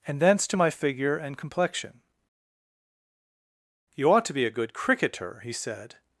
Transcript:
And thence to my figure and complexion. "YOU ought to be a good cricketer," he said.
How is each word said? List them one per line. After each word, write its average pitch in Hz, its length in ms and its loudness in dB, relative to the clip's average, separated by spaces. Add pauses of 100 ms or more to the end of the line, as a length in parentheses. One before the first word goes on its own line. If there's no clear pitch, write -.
And 143 120 -6
thence 190 280 6
to 202 100 -2
my 170 140 4
figure 143 480 0
and 143 180 -10
complexion. - 640 -4 (1900)
"YOU 147 180 4
ought 226 140 4
to 151 80 -8
be 131 100 0
a 113 60 0
good 113 240 -6
cricketer," 101 680 -2
he 117 140 -10
said. 107 420 -12 (240)